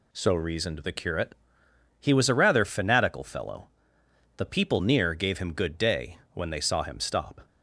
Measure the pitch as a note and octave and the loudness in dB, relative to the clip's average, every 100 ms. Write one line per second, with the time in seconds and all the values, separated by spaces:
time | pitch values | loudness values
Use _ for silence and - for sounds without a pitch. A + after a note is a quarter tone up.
0 | _ - G#2+ F2 E2 E2 E2+ D2+ F2+ - | _ -2 0 2 0 -4 -6 -6 -8 -6
1 | F2 D#2+ - - _ _ _ _ _ _ | -4 -2 -4 -8 _ _ _ _ _ _
2 | - C3+ C3 B2 G3+ C3+ G2+ - F#2+ B2 | 2 4 4 4 4 4 2 -2 2 4
3 | G2 C2+ - B1+ G#1 G1+ - _ _ _ | 4 -2 -10 -10 -10 -12 -16 _ _ _
4 | _ _ _ - F#2+ F#3 G3 G2+ F#2+ C#3 | _ _ _ -8 -4 -2 2 2 4 2
5 | F2 D#2+ F#2+ F#2 F2+ D#2 F2 D#2+ A2+ D#2 | 2 0 -2 -2 -6 -2 -4 0 0 0
6 | B1 - _ - F2 D2+ - E2 D#2 A1 | -6 -16 _ -8 -6 -4 -2 -2 -4 -8
7 | - F#2+ D2 - - _ | -4 -4 -4 -18 -20 _